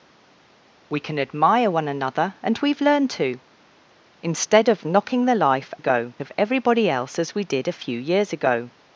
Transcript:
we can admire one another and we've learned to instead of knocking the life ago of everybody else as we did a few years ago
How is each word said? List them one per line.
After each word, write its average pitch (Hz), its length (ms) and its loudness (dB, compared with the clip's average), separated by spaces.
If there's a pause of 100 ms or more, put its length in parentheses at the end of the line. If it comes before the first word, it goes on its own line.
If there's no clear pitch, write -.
(880)
we 147 100 -2
can 151 180 -8
admire 175 520 2
one 160 180 -2
another 143 540 -4
and 226 160 -2
we've 285 220 0
learned 285 300 2
to 127 300 -4 (840)
instead 208 460 2
of 208 180 0
knocking 208 400 0
the 254 80 2
life 139 420 0
ago 120 440 -2
of 139 180 -10
everybody 233 520 2
else 131 300 -4
as 165 160 -4
we - 100 -4
did 135 240 -2
a - 140 -8
few 120 160 -6
years 175 340 -2
ago 123 380 -2 (240)